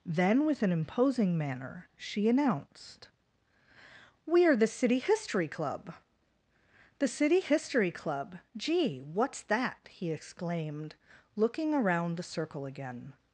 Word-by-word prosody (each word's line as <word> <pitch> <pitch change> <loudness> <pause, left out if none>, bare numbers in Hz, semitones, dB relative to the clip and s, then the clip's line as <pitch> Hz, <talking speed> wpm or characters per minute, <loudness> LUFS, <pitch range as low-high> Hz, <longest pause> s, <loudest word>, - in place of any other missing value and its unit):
Then 185 - +3
with 295 -7 0
an 200 - +3
imposing 205 - +1
manner, 140 +3 -6
she 210 0 -2
announced: 260 +3 -1 1.2
"We 350 +2 +6
are 305 - +7
the 225 -2 +5
City 240 +3 +1
History 425 +11 0
Club!'' - - -6 1.1
"The 275 - +3
City 300 +8 +3
History 285 - +1
Club! 155 +3 -6 0.2
Gee, 275 - 0
what's 215 - -3
that?" 215 +3 -2
he 175 -4 -7
exclaimed, 155 -1 -7 0.4
looking 300 +9 0
around 170 -9 +1
the 180 - -7
circle 155 -4 -7
again. 135 -1 -11
210 Hz, 120 wpm, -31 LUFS, -, 1.2 s, are